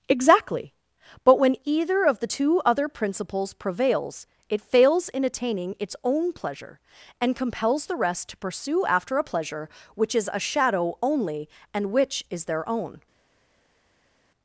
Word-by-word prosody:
Exactly. 285 - +4 0.5
But 255 0 +9
when 260 -1 +5
either 330 +6 +1
of 275 -9 +4
the 235 - -4
two 295 +9 +1
other 285 +5 +3
principles 195 -5 -5
prevails, 200 +7 -2 0.2
it 210 -1 -2
fails 275 +11 +5
in 265 0 -3
attaining 215 -7 -3
its 205 -3 -6
own 310 +8 0
pleasure, - - -10 0.4
and 250 +1 +1
compels 250 +3 -1
the 365 - -4
rest 175 - -2
to - - -13
pursue 280 - -3
after 180 +9 +1
a 300 - +2
pleasure 155 - -6 0.3
which 220 +2 -1
is 220 -3 +1
a 205 - -2
shadow 195 -9 0
only 180 - -2 0.2
and 205 -1 -3
which 270 +2 +1
is 170 -3 -6
their 160 +3 -4
own? 225 -8 -5
245 Hz, 150 wpm, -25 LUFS, 195-280 Hz, 0.5 s, But